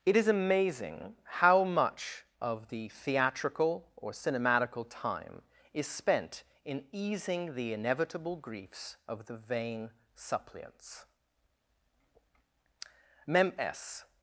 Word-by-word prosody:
It 190 +4 +6
is 225 -1 +5
amazing 190 0 +2
how 180 0 +7
much 185 -2 0 0.2
of 115 -1 -4
the 110 -2 -7
theatrical 140 +7 +1
or - - -9
cinematical 120 -2 +2
time - - -6 0.3
is - - -1
spent - - 0 0.2
in 140 -1 -6
easing 190 -5 -3
the 125 -3 -4
inevitable 160 +10 -1
griefs 110 - -11
of 115 -1 -9
the 120 - -10
vain 115 -1 -5 0.2
suppliants. - - -8 2.2
Mem 180 +3 +5
s - - -5
140 Hz, 100 wpm, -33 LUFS, 115-180 Hz, 2.2 s, how